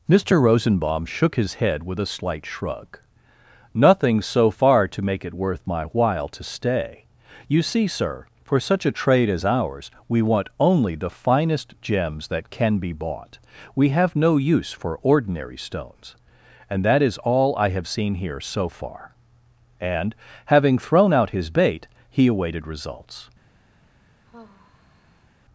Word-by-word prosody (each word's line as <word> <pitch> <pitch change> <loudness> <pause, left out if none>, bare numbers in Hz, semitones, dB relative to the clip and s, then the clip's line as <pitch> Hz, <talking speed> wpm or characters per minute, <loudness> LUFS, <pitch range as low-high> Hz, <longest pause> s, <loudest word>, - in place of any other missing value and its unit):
Mister 190 -1 +5
Rosenbaum 100 -10 +2
shook 165 - 0
his 105 -8 -2
head 75 - -1
with 95 +3 -8
a 100 - -2
slight 90 -4 -6
shrug. - - -9 0.7
"Nothing 125 - +5
so 115 +2 +3
far 130 -4 +4
to 100 - -9
make 95 -1 -3
it 90 -2 -9
worth 95 +1 -4
my 85 -4 -4
while 105 -5 0
to - - -15
stay. - - -4 0.4
You 155 +4 +3
see, 220 +6 0
sir, 175 - -5 0.2
for 135 - +1
such 190 +7 -1
a 145 - +3
trade 125 -5 +2
as 90 -2 -2
ours 95 - -2 0.2
we 115 -1 +2
want 110 -3 +1
only 135 - +3
the 90 +3 -6
finest 130 - 0
gems 80 -8 -3
that - - -6
can 110 -3 0
be 90 -2 -6
bought; 75 - -9 0.4
we 140 +2 +4
have 175 +4 +1
no 160 +1 +4
use 150 +4 +1
for 80 -2 -7
ordinary 95 - 0
stones, - - -12 0.5
and 95 -2 -3
that 140 +7 +4
is 125 -8 +1
all 130 +3 +2
I 105 -1 +1
have 95 -3 -5
seen 105 0 -3
here 85 -7 -7
so - - -4
far;" - - -14 0.7
and, 90 +4 -4 0.3
having 145 -3 +5
thrown 185 - +4
out 115 -6 +3
his 90 -5 -5
bait, 80 0 +1 0.2
he 130 +2 +3
awaited 85 -9 -1
results. 80 -2 -12
110 Hz, 155 wpm, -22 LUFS, 90-135 Hz, 0.7 s, Mister